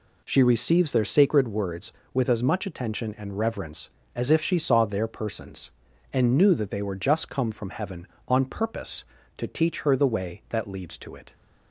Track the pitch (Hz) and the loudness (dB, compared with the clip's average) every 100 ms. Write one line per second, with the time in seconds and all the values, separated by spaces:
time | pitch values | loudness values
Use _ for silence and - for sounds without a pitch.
0 | _ _ - 139 123 117 - 175 165 117 | _ _ 0 4 4 4 2 2 4 2
1 | 104 - 143 147 120 104 95 85 - _ | 2 4 4 4 2 -2 -4 -4 -10 _
2 | _ - 127 117 123 180 190 - 120 107 | _ -2 2 2 2 0 -4 -6 -6 -4
3 | 110 101 101 98 113 104 80 78 - _ | -6 -6 -6 -2 -2 -2 -8 -10 -14 _
4 | _ 120 123 156 - 175 - 117 110 101 | _ -6 2 2 2 0 4 4 4 0
5 | 110 - 107 - - - - _ _ _ | -4 -4 -6 -6 -12 -12 -14 _ _ _
6 | _ 135 123 131 202 135 104 101 101 95 | _ 0 2 4 4 4 0 -2 -4 -2
7 | 131 156 - - 117 - 95 - 98 90 | 0 0 0 -2 -2 -4 -8 -6 -8 -8
8 | 87 _ - 127 131 - 131 - - - | -12 _ 0 0 0 -2 -4 -4 -6 -8
9 | - - _ - 113 - 165 - 151 131 | -10 -20 _ -8 -8 -2 -2 0 0 2
10 | 139 107 92 90 _ 113 104 95 90 - | 2 0 -4 -10 _ -4 -4 -8 -6 -6
11 | - 73 - _ _ _ _ | -8 -14 -18 _ _ _ _